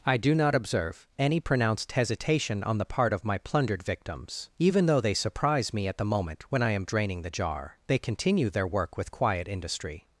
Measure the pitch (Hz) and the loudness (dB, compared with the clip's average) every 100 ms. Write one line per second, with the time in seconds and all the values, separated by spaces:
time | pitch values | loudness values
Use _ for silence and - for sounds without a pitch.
0 | - 131 135 156 147 139 107 110 82 - | 2 2 4 4 4 2 0 -2 -2 -8
1 | - - 139 165 - 131 113 107 - - | -16 -2 0 0 2 2 2 0 -2 0
2 | 117 110 - 156 - 101 101 110 98 - | 0 -2 0 0 0 -4 -2 -2 -2 0
3 | 117 104 107 98 - 147 123 95 - 90 | 2 2 0 -2 0 0 2 -2 -4 -6
4 | - 71 - - - _ 175 196 170 143 | -6 -10 -10 -12 -14 _ 4 4 4 4
5 | 113 98 104 - 147 151 110 110 95 - | 2 0 -2 -2 0 0 -2 -2 -4 -2
6 | 101 104 85 80 - 135 117 101 92 110 | 0 0 -2 -8 -4 0 0 0 0 -2
7 | 104 87 82 - 87 73 71 - - 135 | 0 -4 -6 -4 -4 -4 -8 -16 -2 -2
8 | - 107 185 202 113 101 92 101 90 - | 0 -2 0 2 2 0 0 0 -2 -4
9 | 90 - 120 90 90 95 85 - 85 76 | -8 0 0 0 -4 -6 -6 -8 -8 -12
10 | _ _ | _ _